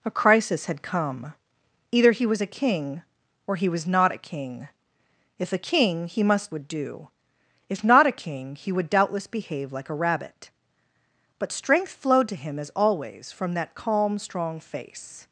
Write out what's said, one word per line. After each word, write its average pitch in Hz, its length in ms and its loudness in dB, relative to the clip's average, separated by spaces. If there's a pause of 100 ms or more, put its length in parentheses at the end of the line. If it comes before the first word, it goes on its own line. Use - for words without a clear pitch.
A 233 80 -6
crisis 214 540 4
had 147 160 -6
come. 147 520 -4 (580)
Either 240 200 8
he 233 140 0
was 214 160 0
a 196 140 -6
king, 165 480 -2 (420)
or 196 100 -2
he 180 140 0
was 165 160 -2
not 185 260 4
a - 60 -8
king. 135 500 -10 (720)
If - 160 -4
a 185 140 -6
king, 180 400 0
he 208 160 -2
must 202 280 2
would 147 180 -10
do. 147 400 -8 (580)
If - 160 -6
not 247 220 8
a 269 140 0
king, 139 360 -10
he - 160 -8
would 180 200 -2
doubtless 196 360 2
behave 139 460 -6
like 135 160 -8
a 156 60 -4
rabbit. 156 560 -4 (880)
But - 140 -4
strength 339 400 0
flowed 262 360 2
to 202 60 -8
him 143 240 -8
as 147 180 -8
always 139 560 0
from 175 220 -6
that 170 180 -4
calm, 208 460 -2
strong 165 420 -8
face. - 600 -14 (100)